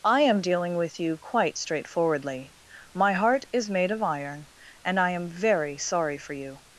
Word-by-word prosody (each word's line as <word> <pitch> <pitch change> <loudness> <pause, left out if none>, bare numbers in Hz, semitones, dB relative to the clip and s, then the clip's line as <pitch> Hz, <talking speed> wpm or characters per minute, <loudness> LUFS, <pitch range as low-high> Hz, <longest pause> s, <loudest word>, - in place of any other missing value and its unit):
I 235 +6 +5
am 225 -9 +5
dealing 175 -1 0
with 170 0 -3
you 165 -2 -2
quite 225 +7 0
straightforwardly; 145 -4 -2 0.4
my 200 +2 +4
heart 230 +8 +3
is 240 -4 -1
made 185 +1 +1
of 220 0 -3
iron, 145 -5 -3 0.4
and 185 +1 +1
I 180 -1 +4
am 175 -1 -4
very 170 -5 +1
sorry 155 -1 -1
for 150 - -12
you." 135 -1 -10
175 Hz, 175 wpm, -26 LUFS, 150-200 Hz, 0.4 s, I